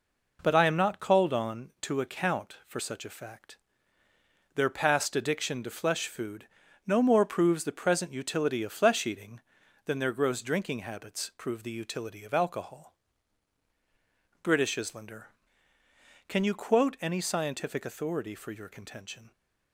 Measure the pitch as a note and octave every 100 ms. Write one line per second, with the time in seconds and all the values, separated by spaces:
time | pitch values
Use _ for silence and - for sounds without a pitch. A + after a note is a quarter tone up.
0 | _ _ _ _ D#3+ D#3+ E3 D#3+ G3 -
1 | - F#3+ F3+ B2+ A2+ A2+ B2+ _ - C#3
2 | B2+ - F#3 C3+ - - _ A#2+ - A2
3 | G#2 - A2+ A2 - - _ _ _ _
4 | _ _ _ _ _ - C3+ - D#3 D3
5 | - C#3 B2 D3+ - C3 A#2 - D#3+ E3
6 | - - A2 G#2+ - _ _ _ - G#3
7 | B3+ A3 G3+ - F3 E3 D3+ - F#3 F3
8 | E3+ C3+ C3+ D#3+ D3+ B2+ G#2 - A3 A#3
9 | A#2+ G2 G2+ A#2 _ _ _ _ - C#3
10 | C3 B2 C#3 B2 A#2+ E3+ F#3 B2+ G#2+ G#2
11 | G#2+ - - - C3+ A2+ A#2 A2+ A2 B2+
12 | A2+ G#2 G#2+ D3 F3 - F#2+ C3+ - _
13 | _ _ _ _ _ _ _ _ _ _
14 | _ _ _ _ - D#3 C3 - G#2+ A2+
15 | G#2+ A2 - _ _ _ _ _ _ _
16 | _ - - G3 G3+ G3+ - A3+ C4+ -
17 | E3 F3+ - F3 D3+ C3+ C#3+ C#3 B2+ -
18 | D3+ E3+ G#2+ G#2 - G#2+ G2+ - G2+ A2+
19 | G2 - A2+ _ _ _ _